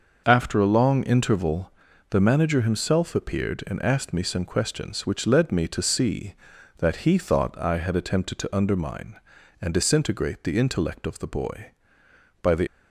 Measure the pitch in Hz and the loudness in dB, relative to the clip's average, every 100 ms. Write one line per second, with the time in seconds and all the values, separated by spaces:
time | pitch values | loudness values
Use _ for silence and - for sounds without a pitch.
0 | _ _ - 120 - 107 101 107 131 135 | _ _ 4 4 4 2 4 4 4 2
1 | - 123 123 101 85 80 95 _ _ _ | 2 2 2 0 0 -2 -6 _ _ _
2 | _ 101 101 143 160 147 113 110 - 160 | _ 2 4 4 2 2 0 -2 2 0
3 | 170 104 - 71 58 92 - 98 107 135 | 2 -4 -4 -6 -4 -6 -6 -4 -2 -2
4 | - 85 92 92 87 110 110 - - - | -2 -4 -2 -4 -2 -2 -4 -8 -10 -6
5 | - 101 110 135 170 90 80 - - - | -4 -2 2 2 2 0 0 -2 -2 0
6 | 123 - 98 - - - - - 82 - | 0 -2 -8 -18 -20 -20 -20 -2 -2 0
7 | 156 185 - 69 62 - 87 85 87 87 | 0 0 2 0 0 -4 -2 -2 0 -2
8 | - 95 90 - - 98 101 95 73 - | 0 -2 -2 -6 -4 -2 0 0 -2 -8
9 | - - _ - - _ 90 87 - 151 | -14 -18 _ -20 -20 _ -2 0 2 2
10 | 147 - 73 - - 87 131 - 73 - | 0 -2 -4 -4 -2 0 0 0 -4 -4
11 | 80 - - 76 64 - - _ _ _ | -10 -8 -8 -6 -6 -8 -16 _ _ _
12 | _ _ _ _ 90 82 90 _ _ | _ _ _ _ 2 2 0 _ _